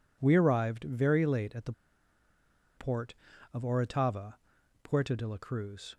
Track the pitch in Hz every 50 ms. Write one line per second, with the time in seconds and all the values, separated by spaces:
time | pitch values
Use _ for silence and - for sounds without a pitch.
0 | _ _ _ _ 131 135 156 180 175 151 123 117 113 113 113 113 - 147 131 117
1 | 135 143 151 156 165 147 139 117 104 104 - 117 - - 113 _ _ _ _ _
2 | _ _ _ _ _ _ _ _ _ _ _ _ _ _ _ _ - 135 123 117
3 | 120 117 - _ _ - - - - - - 123 123 123 123 123 123 117 - 143
4 | 131 127 104 98 98 107 - _ _ _ _ _ _ _ _ _ _ - - 143
5 | 135 - 131 107 117 110 107 101 - - 127 113 104 101 101 101 - - -